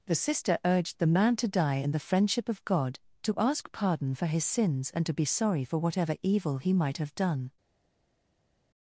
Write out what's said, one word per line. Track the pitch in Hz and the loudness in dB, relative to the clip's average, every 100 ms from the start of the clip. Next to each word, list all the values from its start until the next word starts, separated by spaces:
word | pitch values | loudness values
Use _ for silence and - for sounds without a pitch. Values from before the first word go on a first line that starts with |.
| - | 0
The | |
Sister | 165 - 302 - 170 | -2 0 -2 0 0
urged | 180 185 170 - | 2 2 0 0
the | |
man | 160 170 220 | 2 4 4
to | 240 214 | 2 0
die | 190 151 | 0 0
in | 135 143 | 0 0
the | 151 | -2
friendship | - 185 202 - 233 | 0 2 2 0 -4
of | 208 | -6
God, | - 175 127 - - _ | 0 0 0 -6 -18 _
to | - 202 | -4 0
ask | 226 302 - | 0 0 -8
pardon | - 202 156 135 | -4 -2 0 -2
for | 135 | -2
his | 165 160 | 0 0
sins, | - - 202 135 131 | -2 0 0 0 -2
and | 170 | -4
to | 165 | -2
be | 156 | 0
sorry | 147 - 220 165 | -2 0 0 0
for | 127 160 | -2 -2
whatever | 165 175 160 156 | 0 0 -2 -2
evil | 185 202 165 135 | 0 0 0 -2
he | 180 | 2
might | 185 147 135 | 2 0 -2
have | 147 | -6
done. | - 190 139 127 _ _ _ _ _ _ _ _ _ _ _ _ _ | -2 -2 0 -4 _ _ _ _ _ _ _ _ _ _ _ _ _